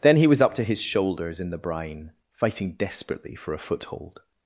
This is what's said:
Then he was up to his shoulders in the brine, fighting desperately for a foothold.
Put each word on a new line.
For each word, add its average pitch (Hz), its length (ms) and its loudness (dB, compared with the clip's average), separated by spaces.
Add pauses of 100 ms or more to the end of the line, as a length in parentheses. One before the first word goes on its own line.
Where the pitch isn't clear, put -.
Then 151 160 8
he 156 100 6
was 143 140 6
up 131 140 4
to 120 80 -2
his 104 180 0
shoulders 87 580 -2
in 87 100 -6
the 85 80 -8
brine, 80 540 -8 (200)
fighting 104 420 -2
desperately - 640 -6
for - 180 -10
a 78 60 -8
foothold. - 640 -10 (240)